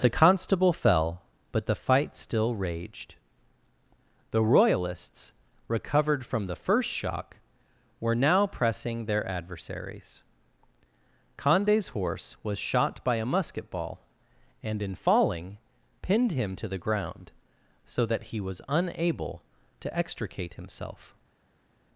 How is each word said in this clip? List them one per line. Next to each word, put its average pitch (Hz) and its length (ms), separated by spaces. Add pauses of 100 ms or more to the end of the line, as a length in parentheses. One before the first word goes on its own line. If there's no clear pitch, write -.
The 123 80
Constable 180 640
fell, 82 520 (280)
but 110 140
the 107 100
fight 139 400
still 113 400
raged. 87 600 (1160)
The 113 100
Royalists, 110 920 (340)
recovered 143 580
from 104 220
the 87 80
first 226 340
shock, - 460 (640)
were 117 160
now 165 320
pressing 117 600
their 107 200
adversaries. 92 960 (1120)
Conde's 202 540
horse 87 540
was 104 140
shot - 460
by 120 140
a 113 80
musket 143 440
ball 82 300 (640)
and, 107 180
in 98 140
falling, 104 640 (440)
pinned 226 300
him 107 240
to 98 140
the 92 100
ground 98 540 (520)
so - 220
that 110 240
he 107 100
was 95 280
unable 143 760 (380)
to - 180
extricate - 560
himself. - 640 (800)